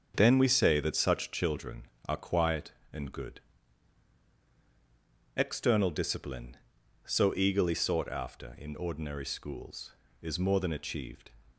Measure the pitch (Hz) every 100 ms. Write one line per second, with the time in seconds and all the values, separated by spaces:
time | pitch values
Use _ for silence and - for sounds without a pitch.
0 | _ - 110 131 131 - 90 76 73 -
1 | - - - - 85 73 64 57 57 _
2 | - 76 - 87 82 78 - _ - 73
3 | 71 69 60 - _ _ _ _ _ _
4 | _ _ _ _ _ _ _ _ _ _
5 | _ _ _ - 139 - 127 110 95 80
6 | 82 82 73 64 60 - _ _ _ _
7 | - - 101 90 98 95 87 85 - 85
8 | 76 67 62 - 62 57 73 73 87 78
9 | 76 71 67 - 73 65 60 - - _
10 | _ _ 82 78 95 98 87 76 - 78
11 | 60 57 - - -